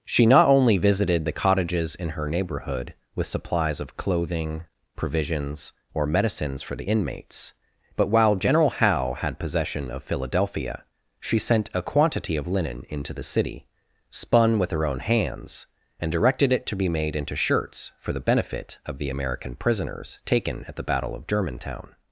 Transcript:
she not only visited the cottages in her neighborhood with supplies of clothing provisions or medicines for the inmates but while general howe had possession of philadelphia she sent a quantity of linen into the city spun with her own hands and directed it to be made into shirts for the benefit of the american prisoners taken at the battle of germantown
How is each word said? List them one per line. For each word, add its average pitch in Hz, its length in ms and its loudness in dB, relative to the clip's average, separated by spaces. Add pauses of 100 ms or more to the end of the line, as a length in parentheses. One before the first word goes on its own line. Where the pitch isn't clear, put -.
she - 200 4
not 139 220 8
only 131 300 6
visited 90 480 2
the 78 60 0
cottages 87 640 0
in 85 140 -4
her 78 180 -4
neighborhood 76 680 -4 (220)
with 87 120 -2
supplies 80 520 0
of - 180 -8
clothing 82 680 -2 (300)
provisions 73 800 -2 (200)
or 76 120 0
medicines 76 560 0
for - 140 -8
the 64 100 -8
inmates 73 680 -2 (440)
but 101 120 2
while 110 280 4
general 143 340 2
howe 69 480 2
had 71 220 -4
possession 73 500 -2
of 65 140 -8
philadelphia 69 800 -2 (360)
she - 180 0
sent 110 360 2
a 92 80 0
quantity 143 540 0
of 73 100 -2
linen 80 420 -2
into 71 240 -4
the 67 120 -4
city 65 420 0 (420)
spun 113 500 2
with 92 120 0
her 78 160 0
own 67 140 -2
hands 85 680 -2 (340)
and 82 120 -2
directed 120 400 2
it 127 140 0
to 104 100 -4
be 95 120 0
made 78 280 0
into 76 180 -4
shirts - 640 -2
for - 140 -6
the 69 80 -2
benefit - 680 -2
of 69 120 -8
the 71 120 -4
american 65 460 -4
prisoners 80 680 -4
taken 64 440 0
at - 80 -12
the 71 80 -6
battle 62 300 -2
of 58 120 -12
germantown 71 680 -4 (180)